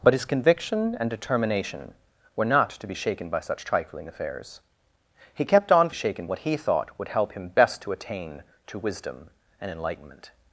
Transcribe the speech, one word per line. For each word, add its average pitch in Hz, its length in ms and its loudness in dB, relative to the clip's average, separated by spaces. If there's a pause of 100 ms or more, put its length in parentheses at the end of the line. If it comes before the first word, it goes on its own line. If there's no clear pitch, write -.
But 127 100 8
his 131 120 -2
conviction 170 720 2
and 117 100 -2
determination 107 840 -2 (420)
were 110 100 0
not 120 260 4
to - 160 -12
be 95 80 -8
shaken 92 340 -4
by 82 120 -2
such - 220 -6
trifling 80 440 -2
affairs; - 520 -8 (760)
he 143 100 0
kept 202 260 4
on 170 220 6
shaken 90 340 -4
what 92 120 -2
he 156 160 0
thought 85 420 0
would 98 100 -6
help 107 240 0
him 92 180 -10
best - 320 6
to 101 100 -6
attain 85 520 -8 (240)
to 107 120 -10
wisdom 78 520 -6 (300)
and 98 100 -8
enlightenment. 78 600 -8 (220)